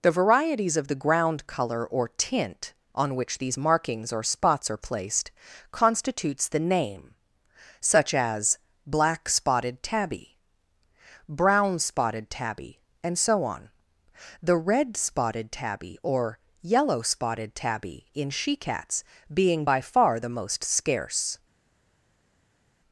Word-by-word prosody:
The 175 - +7
varieties 210 - +4
of 150 -3 -1
the 145 - -2
ground 160 +1 +2
colour 115 -2 -3
or 125 -2 -2
tint 120 - -2 0.2
on 135 -1 0
which 125 -1 -3
these 130 0 -3
markings 135 -7 0
or 110 -1 -3
spots - - +2
are - - -5
placed - - -2 0.4
constitutes 225 - +1
the 155 - -1
name, 160 - -2 0.7
such - - +5
as 110 -4 +2 0.3
black 155 +3 +1
spotted 125 -2 +1
tabby, 215 -3 -4 0.9
brown 190 +3 +3
spotted 110 -6 -1
tabby, - - -8 0.2
and 175 +1 -2
so 205 +2 +4
on, 105 +1 -7 0.7
the 175 +1 +4
red 215 - +1
spotted 115 -1 -2
tabby 115 -7 -8
or 120 -4 -2 0.2
yellow 235 - +2
spotted 115 -2 -2
tabby 115 -3 -6
in 145 -1 -4
she 290 - -1
cats - - -4 0.3
being 170 -3 +2
by 135 -2 +3
far 220 - +3
the 120 0 -6
most 120 -2 -4
scarce. - - 0
145 Hz, 125 wpm, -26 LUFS, 120-180 Hz, 0.9 s, The